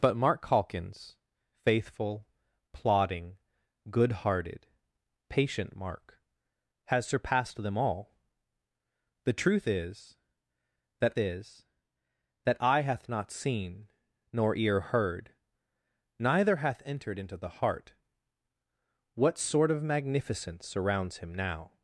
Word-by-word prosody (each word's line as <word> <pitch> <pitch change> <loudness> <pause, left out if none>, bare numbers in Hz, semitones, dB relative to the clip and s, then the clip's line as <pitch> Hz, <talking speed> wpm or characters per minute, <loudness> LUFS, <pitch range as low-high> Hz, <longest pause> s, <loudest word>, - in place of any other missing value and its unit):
But - - +5
Mark - - +4
Calkins, - - -1 0.3
faithful, 105 -1 0 0.5
plodding, 95 -3 +1 0.5
good 120 +3 +5
hearted, 90 -4 -1 0.6
patient 135 0 0
Mark, 95 -3 -11 0.7
has 125 -1 +2
surpassed 130 -3 0
them 105 -1 -3
all! - - -1 1.1
The - - +3
truth 195 - +2
is 95 -2 -3 0.8
"that 120 - +4
is 95 -1 -3 0.8
that 125 - +4
eye 130 +4 +5
hath 130 -3 -3
not 105 -4 -3
seen, 105 -6 -4 0.4
nor 110 -2 +2
ear 105 -3 +3
heard, 95 -8 -1 0.8
neither 190 - +5
hath 140 -6 -1
entered 130 -8 -6
into 95 -1 -9
the - - -11
heart," - - -1 1.2
what 145 +8 +3
sort 155 +1 +4
of 155 -1 +1
magnificence 135 - -2
surrounds 95 -1 -1
him 85 0 -12
now. 90 -4 -4
110 Hz, 105 wpm, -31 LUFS, 95-130 Hz, 1.2 s, But